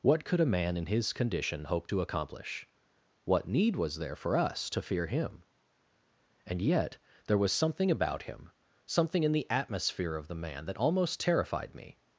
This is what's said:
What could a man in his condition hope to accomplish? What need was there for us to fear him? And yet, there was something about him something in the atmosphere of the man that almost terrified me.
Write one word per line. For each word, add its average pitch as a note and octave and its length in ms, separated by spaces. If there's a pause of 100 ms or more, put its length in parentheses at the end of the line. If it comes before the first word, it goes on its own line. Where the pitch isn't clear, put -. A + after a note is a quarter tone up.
What D#3+ 240
could F3 140
a E3 60
man F2 320
in E2 100
his A2 260
condition D#2+ 520
hope E2+ 220
to G2 140
accomplish? - 640 (600)
What F#2 220
need F#3 280
was D#2+ 220
there D2+ 180
for F#2+ 220
us - 340
to G2 100
fear F2 260
him? A#2+ 360 (1000)
And F2+ 160
yet, A#2+ 360 (300)
there G#2 100
was G2 140
something D#3+ 400
about D#2+ 320
him - 280 (380)
something E3+ 320
in D3+ 120
the D3+ 180
atmosphere F#2 640
of D#2 120
the E2+ 60
man D#2 320
that F#2+ 100
almost F3 440
terrified - 560
me. - 240 (180)